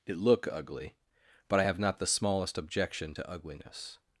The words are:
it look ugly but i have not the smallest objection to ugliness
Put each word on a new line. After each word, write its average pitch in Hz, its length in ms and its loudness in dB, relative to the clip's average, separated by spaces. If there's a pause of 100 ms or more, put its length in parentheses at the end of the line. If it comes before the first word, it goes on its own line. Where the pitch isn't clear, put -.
it 92 120 -4
look 113 340 6
ugly 73 440 -8 (520)
but 98 120 4
i 98 40 4
have 98 180 2
not 101 200 2
the 92 80 -2
smallest 98 500 0
objection 82 580 -2
to - 180 -8
ugliness - 680 -12 (220)